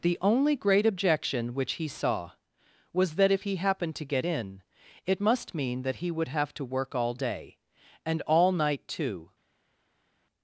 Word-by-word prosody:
The 175 Hz, 0 st, +2 dB
only 260 Hz, +10 st, +4 dB
great 205 Hz, -3 st, +4 dB
objection 155 Hz, -, +1 dB
which 135 Hz, 0 st, -1 dB
he 160 Hz, -, -4 dB
saw, 85 Hz, -, -2 dB, 0.6 s
was 180 Hz, -3 st, +1 dB
that 195 Hz, 0 st, +6 dB
if 195 Hz, +1 st, +1 dB
he 200 Hz, -1 st, -2 dB
happened 185 Hz, -3 st, -1 dB
to 155 Hz, -, -5 dB
get 135 Hz, 0 st, -1 dB
in, 100 Hz, -, -4 dB, 0.4 s
it 190 Hz, +2 st, +1 dB
must 220 Hz, 0 st, +1 dB
mean 130 Hz, -4 st, -3 dB
that 130 Hz, 0 st, -2 dB
he 175 Hz, 0 st, -3 dB
would 165 Hz, -3 st, -2 dB
have 145 Hz, 0 st, -1 dB
to 140 Hz, -, -5 dB
work 130 Hz, +1 st, -4 dB
all 120 Hz, 0 st, 0 dB
day 130 Hz, 0 st, -5 dB, 0.5 s
and 160 Hz, 0 st, 0 dB
all 170 Hz, +4 st, +5 dB
night 150 Hz, -5 st, 0 dB
too. 100 Hz, -, -5 dB
160 Hz, 175 wpm, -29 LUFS, 130-190 Hz, 0.6 s, that